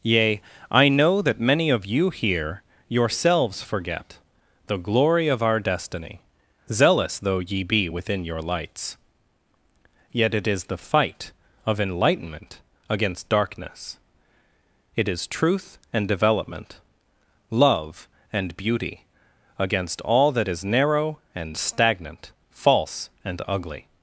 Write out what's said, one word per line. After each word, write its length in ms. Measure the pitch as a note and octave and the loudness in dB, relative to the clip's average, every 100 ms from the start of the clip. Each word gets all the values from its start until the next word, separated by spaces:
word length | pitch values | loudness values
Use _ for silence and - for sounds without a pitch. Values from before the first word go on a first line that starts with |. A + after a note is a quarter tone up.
Yea, 380 | A2+ A2+ A2 G#2 - - - | 4 4 4 0 -6 -20 2
I 180 | B2+ C#3 | 4 6
know 320 | C#3 D#3 G3 | 6 4 4
that 180 | D#3 A2 | 0 0
many 300 | A#2 D3+ D#3+ | 0 2 2
of 160 | A#2+ | 0
you 240 | F2+ A#2+ F#3 | 0 0 0
here, 540 | - G#2+ F2 D2+ G2 _ _ _ | -2 -2 -2 -4 -8 _ _ _
yourselves 720 | A#2+ A#2+ - E3 F3 A#2 F2+ | 0 0 2 2 2 0 -4
forget 560 | - G#2 E2+ E2 - - _ _ _ _ - | -6 -6 -4 -8 -10 -20 _ _ _ _ -6
the 100 | G2 | -6
glory 500 | F2+ A2 D3+ E3+ D#3+ | 0 2 4 2 0
of 160 | B2 | 0
our 160 | A2+ A2 | 2 2
destiny, 640 | G2 F2+ - E2+ E2 - _ _ _ _ - | 0 -4 -6 -10 -10 -16 _ _ _ _ -8
zealous 480 | G#2+ D3 E3 F#2 - | 4 4 4 0 -2
though 200 | G2+ F#2+ | -2 -2
ye 240 | F2+ F#2+ | -2 -4
be 260 | F2+ G#2+ F2 | 0 0 0
within 360 | E2+ E2+ G2 | -4 -4 -4
your 180 | E2+ E2 | -4 -6
lights. 560 | D#2+ F2 D#2 - - - _ _ _ _ _ _ _ _ _ _ _ | -4 -6 -6 -12 -14 -14 _ _ _ _ _ _ _ _ _ _ _
Yet 220 | A#2+ A2 | 0 2
it 140 | G#2+ G2+ | 2 0
is 180 | G2 | -2
the 120 | - F2+ | -4 -10
fight 540 | - D3+ G#2 - - _ _ _ | 0 2 2 -6 -16 _ _ _
of 160 | - G#2 | -4 0
enlightenment 800 | G2 F2 A#2+ F3+ E2 D#2 - - _ _ _ | -2 2 2 0 -6 -12 -16 -20 _ _ _
against 400 | G#2+ G2+ F2+ - | -2 0 -4 0
darkness. 680 | G#2 G2+ - D#2+ - - - _ _ _ _ _ _ _ _ _ | 0 2 -6 -14 -14 -18 -18 _ _ _ _ _ _ _ _ _
It 140 | - G2+ | -4 -2
is 180 | F2 - | -4 -8
truth 520 | - E3 F#3+ - - _ | -2 0 0 -6 -20 _
and 160 | A2+ G2+ | -4 -2
development, 720 | F#2+ A2 G#2+ - E2+ F2 - _ _ _ _ _ _ _ | 2 2 2 -4 -12 -14 -20 _ _ _ _ _ _ _
love 560 | A2+ C#3 F#2 D#2 - - _ _ | 4 4 4 -4 -16 -20 _ _
and 240 | G#2+ F#2 | -4 -4
beauty 500 | E2 G2+ A#2 D#2 - _ _ _ _ _ - | -4 -2 -2 -4 -10 _ _ _ _ _ -6
against 440 | F#2+ G2 F2 - | -2 0 -2 -8
all 300 | - A#2+ D3 | 0 4 4
that 160 | B2 G2+ | 2 -2
is 160 | E2+ | -4
narrow 560 | F#2+ A#2+ C#3+ D3+ D#3 D3+ _ | -2 0 2 0 -2 -8 _
and 220 | F2+ D#2+ D#2 | -10 -8 -6
stagnant, 760 | - - A2+ F#2+ D#2 D#2+ - _ _ | -6 2 2 2 -8 -14 -20 _ _
false 580 | - D3 A#2+ D#2 - - _ | 0 4 4 0 -10 -14 _
and 160 | G2+ F2 - | -8 -6 -4
ugly. 420 | G2 E2 D2 _ _ | -4 -4 -12 _ _